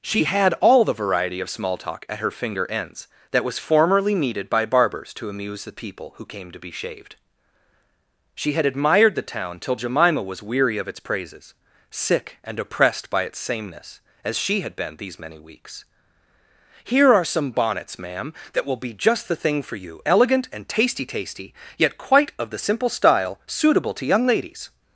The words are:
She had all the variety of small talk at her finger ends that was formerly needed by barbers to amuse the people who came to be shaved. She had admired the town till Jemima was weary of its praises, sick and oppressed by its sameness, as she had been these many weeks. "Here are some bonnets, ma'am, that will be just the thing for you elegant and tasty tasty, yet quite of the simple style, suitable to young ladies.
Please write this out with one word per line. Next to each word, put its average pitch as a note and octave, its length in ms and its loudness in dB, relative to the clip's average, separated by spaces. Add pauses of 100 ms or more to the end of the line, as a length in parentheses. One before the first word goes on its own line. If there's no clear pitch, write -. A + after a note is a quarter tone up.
She - 220 0
had F#3+ 320 2
all A#3+ 280 6
the C#3+ 100 2
variety F#2 460 0
of F#2 100 -6
small F#2 280 -2
talk - 320 -8
at G#2 100 -6
her G#2 120 -2
finger G2+ 400 -4
ends G#2 360 -8 (240)
that B2 120 2
was A#2+ 160 -4
formerly G3 560 4
needed A#2 340 -2
by A2+ 160 2
barbers A#2+ 500 2
to A2 140 -8
amuse G2+ 340 -8
the G#2+ 80 -10
people F#2 460 -10
who A2 80 -12
came F#2+ 260 -12
to E2+ 80 -16
be F2+ 120 -12
shaved. - 460 -10 (1160)
She D3 200 -2
had D3+ 120 0
admired D3+ 500 4
the C3+ 60 0
town F#2 380 -8
till C3 160 -2
Jemima B2+ 480 2
was F#2+ 180 -8
weary A#2 360 0
of F#2+ 100 -4
its F#2+ 120 -10
praises, F2 540 -8 (380)
sick - 520 -2
and A2 160 -8
oppressed - 500 2
by F#2+ 140 0
its F#2 140 -8
sameness, G#2+ 640 -8 (240)
as A#2+ 140 -4
she G3+ 240 -2
had A2+ 140 -8
been D#2+ 220 -6
these F#2+ 220 -12
many D#2+ 180 -14
weeks. - 480 -20 (960)
"Here C4 300 6
are F3+ 120 4
some D3 260 -2
bonnets, A2 480 -2
ma'am, F#2 340 -8 (200)
that E3 120 0
will C3+ 120 -2
be A#2 160 -8
just A3 340 0
the E3+ 80 0
thing D3 260 -2
for - 140 -10
you E2 280 -12
elegant A#3 480 4
and G#2+ 160 -10
tasty A3+ 380 0
tasty, G2 480 -8 (240)
yet D#3 220 2
quite C#4+ 400 4
of A2+ 100 -2
the G#2+ 80 -6
simple A#3 320 0
style, G2 560 4
suitable F#3 480 2
to - 120 -6
young G3+ 200 2
ladies. F#3 460 -2 (240)